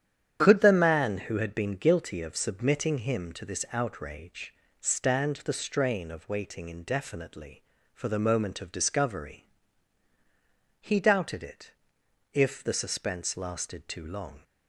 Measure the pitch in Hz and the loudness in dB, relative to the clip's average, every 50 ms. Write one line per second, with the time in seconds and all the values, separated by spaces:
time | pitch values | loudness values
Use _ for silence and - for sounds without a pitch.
0 | _ _ _ _ _ _ _ _ 156 180 214 196 - 208 196 180 170 165 160 151 | _ _ _ _ _ _ _ _ 8 8 8 10 10 8 8 8 6 6 6 4
1 | 139 110 98 92 - - 113 101 110 101 101 110 104 101 98 92 - 151 180 170 | 4 2 0 -4 -4 -4 -2 -2 -2 -2 -2 -2 -2 -2 -4 2 4 4 4 4
2 | - - - 87 82 80 - - - 113 95 - 117 135 147 - - 160 151 131 | 2 -4 -6 -6 -6 -6 -6 -6 -6 -6 -6 0 0 0 0 2 0 -2 -2 -2
3 | 107 131 131 101 90 85 82 - 147 143 95 - - - - 120 120 113 - - | -2 -4 -4 -4 -6 -8 -10 -12 -10 -8 -6 -8 -6 -4 -4 -4 -4 -4 -4 -8
4 | 76 71 73 76 82 90 _ - - - _ _ _ _ _ _ - - - - | -10 -10 -10 -12 -14 -16 _ -14 -16 -16 _ _ _ _ _ _ -4 -4 -4 0
5 | - 131 127 135 143 147 143 - - - 135 - - - - 147 135 127 120 95 | 0 0 2 2 0 0 -2 -4 -4 -6 -4 -4 -6 -4 -2 0 0 0 0 -2
6 | 85 80 82 78 - - 104 104 101 - - - 85 85 82 85 85 - 127 139 | -6 -8 -10 -12 -6 -4 -4 -4 -4 -6 -10 -12 -10 -10 -10 -10 -4 -4 -4 -4
7 | - - - 85 82 80 - 82 76 71 - - _ _ _ _ _ _ _ - | -4 -6 -10 -10 -12 -12 -14 -14 -16 -16 -18 -20 _ _ _ _ _ _ _ -8
8 | - 110 107 104 107 110 113 113 107 98 82 - - 87 - 92 87 - - 143 | -4 -2 0 0 2 2 2 2 2 -2 -4 -8 -12 -10 -6 -4 -4 0 0 0
9 | 143 123 104 82 73 71 - - _ _ _ _ _ _ _ _ _ _ _ _ | 0 0 -2 -8 -10 -10 -16 -20 _ _ _ _ _ _ _ _ _ _ _ _
10 | _ _ _ _ _ _ _ _ _ _ _ _ _ _ _ _ _ - 208 202 | _ _ _ _ _ _ _ _ _ _ _ _ _ _ _ _ _ 0 0 4
11 | 180 220 202 190 165 - - 92 - 71 - _ - - _ _ _ _ _ _ | 6 4 4 4 2 -4 -6 -10 -10 -12 -14 _ -20 -20 _ _ _ _ _ _
12 | _ _ _ _ _ _ _ 143 139 131 - - - 117 107 - - 110 - - | _ _ _ _ _ _ _ 2 2 2 2 -6 -4 -2 -2 -2 -4 -4 -6 -4
13 | - 104 92 87 87 - - 98 92 90 87 85 - - - 82 - - - 90 | -4 -4 -4 -4 -6 -6 -6 -4 -6 -6 -6 -6 -8 -8 -8 -12 -10 -12 -12 -10
14 | 78 80 92 101 92 78 69 67 _ _ _ _ _ | -8 -8 -8 -8 -8 -10 -12 -16 _ _ _ _ _